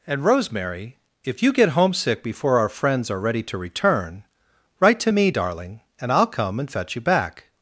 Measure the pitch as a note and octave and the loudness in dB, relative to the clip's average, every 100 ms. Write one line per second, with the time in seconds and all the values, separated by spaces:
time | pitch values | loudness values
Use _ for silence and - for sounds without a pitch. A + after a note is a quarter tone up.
0 | - C#3+ D#3+ C4+ - A2 F#2 F2+ A2 _ | -6 0 2 2 0 -4 -6 -8 -12 _
1 | _ _ - B2+ B3+ C4 G3+ D3 F#3 F3+ | _ _ -8 0 0 4 2 4 2 2
2 | C#3+ G#2+ A#2+ - C#3+ B2 G#2+ - D3 C3 | -2 -2 -4 -4 2 2 2 0 0 0
3 | A2 G2 A2 A2+ A2 F#2+ F2+ - G3+ C3 | -2 -4 -2 -2 -6 -8 -8 0 0 2
4 | E2+ F#2+ - _ _ _ _ _ G3 A#3 | -2 -12 -20 _ _ _ _ _ 2 4
5 | A3+ G3+ G3 C3 F2+ E2+ F2+ A2 _ _ | 0 2 2 2 -4 -6 -10 -16 _ _
6 | B2 C#3+ A3 - G2+ G#2+ C#3 G2+ F2+ A#2+ | 0 2 2 0 -2 -2 -6 -6 -6 -4
7 | A#2 F3+ F2+ - _ _ | 0 0 0 -10 _ _